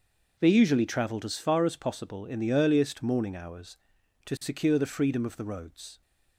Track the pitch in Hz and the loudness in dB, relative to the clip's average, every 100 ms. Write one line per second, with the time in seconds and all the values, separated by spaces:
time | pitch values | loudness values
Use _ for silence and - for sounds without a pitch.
0 | _ _ _ _ 165 214 202 131 113 - | _ _ _ _ 6 6 6 4 2 0
1 | 110 110 107 - - 160 165 - 127 - | -2 -4 -6 -6 0 2 0 -2 -6 -6
2 | 113 98 104 120 110 135 156 147 139 - | -10 -10 -8 -4 0 2 4 4 2 -2
3 | 117 123 107 90 87 87 87 - _ _ | -2 0 -2 -6 -10 -12 -16 -20 _ _
4 | _ _ - 131 - 143 160 151 139 - | _ _ -10 -8 -6 -2 2 2 0 0
5 | 139 123 117 - 107 98 80 - - - | 0 0 -4 -6 -8 -8 -12 -16 -20 -20
6 | _ _ _ | _ _ _